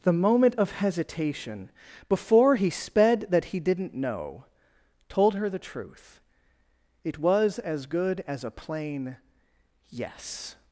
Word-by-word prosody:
The 180 - +4
moment 235 +8 +5
of 205 -4 +1
hesitation, 155 - -4 0.4
before 225 +8 +6
he 195 -7 +2
sped 215 +7 +3
that 175 -2 +3
he 185 - -5
didn't 185 +2 -2
know, 130 0 -6 0.6
told 205 +2 +4
her 205 +1 -2
the 190 -1 -6
truth. - - -14 0.8
It 155 -2 -6
was 195 +7 +2
as 155 - -6
good 185 +6 -2
as 140 -3 -7
a 115 - -7
plain, 145 -3 -8 0.7
"Yes." - - -10
185 Hz, 130 wpm, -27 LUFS, 150-205 Hz, 0.8 s, before